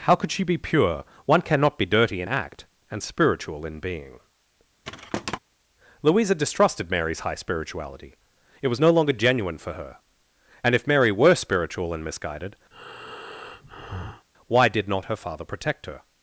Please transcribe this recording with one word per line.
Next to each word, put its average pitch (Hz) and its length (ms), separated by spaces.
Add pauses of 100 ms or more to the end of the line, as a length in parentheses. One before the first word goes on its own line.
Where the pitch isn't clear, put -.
How 170 100
could 175 160
she - 100
be 175 160
pure, 87 460 (220)
one 170 180
cannot 143 340
be - 80
dirty 104 380
in 92 60
act 110 400 (220)
and 110 140
spiritual 82 640
in 78 140
being. 76 400 (1800)
Louisa 190 320
distrusted 147 560
Mary's 82 300
high 82 140
spirituality. 78 800 (480)
It 139 60
was 120 120
no 160 100
longer 160 220
genuine 107 460
for 87 160
her. 71 240 (680)
And 123 100
if 123 140
Mary 135 240
were 135 220
spiritual 85 580
and 80 100
misguided, 78 540 (1900)
why 120 220
did 104 180
not 95 180
her 110 120
father 80 260
protect - 420
her? 71 180 (200)